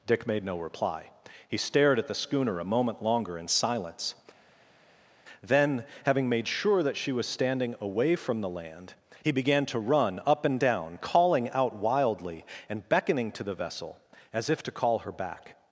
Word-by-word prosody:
Dick 115 - +2
made 105 -3 -2
no 95 -2 -5
reply; 85 -2 -5 0.4
he - - -3
stared 145 -4 +4
at - - -3
the - - -5
schooner 135 -10 -1
a 85 - -6
moment 115 +1 0
longer 110 -6 0
in 85 +1 -12
silence, 90 -3 0 1.3
then, 140 -2 +3 0.2
having 135 -2 +2
made 115 -1 0
sure 200 -3 +3
that 140 - -1
she 140 - -2
was 120 -3 -1
standing 130 -2 -1
away 110 - +1
from 125 -10 -3
the 95 - -3
land, 90 0 -11 0.3
he 155 - +3
began 140 +1 +3
to 130 -3 -3
run 125 -5 +2
up 150 +1 +3
and 135 -4 +1
down, 90 - +1
calling 175 - +4
out 130 -3 +1
wildly, 105 - -1 0.2
and - - -8
beckoning 115 -3 +2
to - - -8
the - - -5
vessel - - -8 0.4
as 115 +7 -1
if 155 - 0
to - - -5
call 115 -3 +1
her 95 - -10
back. - - -10
120 Hz, 180 wpm, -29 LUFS, 100-140 Hz, 1.3 s, stared